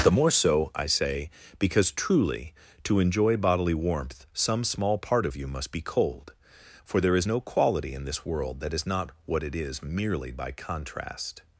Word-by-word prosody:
The - - +9
more - - +5
so, 80 +1 +5
I - - -3
say, 70 +2 +1 0.3
because - - +4
truly 80 0 +1 0.3
to 105 -2 +3
enjoy 105 +5 +4
bodily 90 -4 +2
warmth, 70 -5 -3
some 115 +6 +1
small 105 -2 +1
part 120 +3 +1
of - - -4
you 70 -1 -7
must 65 0 -6
be - - -5
cold, - - -1 0.5
for - - +1
there 90 0 +4
is 90 - +2
no 115 +4 0
quality 65 - +1
in 70 +1 -8
this 65 - -5
world 65 +1 -4
that - - -5
is 80 0 -1
not 95 0 -2
what 80 -1 -2
it 75 +2 -6
is 70 -5 -5
merely 85 - -3
by 60 - -7
contrast. 80 -5 -8
85 Hz, 185 wpm, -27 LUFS, 70-100 Hz, 0.5 s, The